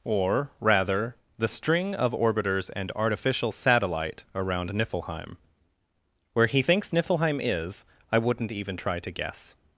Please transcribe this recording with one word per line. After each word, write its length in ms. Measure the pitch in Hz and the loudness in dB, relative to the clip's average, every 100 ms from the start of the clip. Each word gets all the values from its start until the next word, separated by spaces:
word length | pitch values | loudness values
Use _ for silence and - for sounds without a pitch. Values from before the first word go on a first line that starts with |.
"Or, 480 | 123 107 92 117 143 _ | 0 0 2 0 -2 _
rather, 560 | 110 101 95 98 117 - _ - | 4 4 4 0 -2 -8 _ -4
the 100 | 110 | -2
string 480 | - - 165 196 | -2 0 0 0
of 180 | 196 120 | 0 -2
orbiters 560 | 120 113 107 101 95 - | 2 0 2 0 -2 -2
and 160 | - 92 | -6 -6
artificial 560 | - 110 107 131 127 117 | -2 0 0 -2 0 -4
satellite 720 | - 131 120 98 80 80 - - | 0 4 4 4 -2 -4 -8 -10
around 380 | 95 95 90 87 | -4 -2 -2 -2
Niflheim. 680 | 101 110 90 - 82 - - _ _ _ _ _ _ _ _ _ | -2 -2 -4 -4 -8 -10 -16 _ _ _ _ _ _ _ _ _
Where 140 | 117 113 | 2 4
he 140 | 139 | 4
thinks 340 | 131 190 - | 4 2 2
Niflheim 480 | 165 - 170 160 143 | 0 2 0 2 0
is, 420 | 123 90 82 - - _ _ | 0 -2 -4 -8 -14 _ _
I 60 | 117 | 2
wouldn't 340 | 117 117 113 | 2 0 -2
even 240 | 104 101 92 | -4 -4 -4
try 220 | 101 87 | -2 -2
to 100 | 92 | -4
guess." 440 | 90 80 - - - _ | -6 -6 -8 -14 -16 _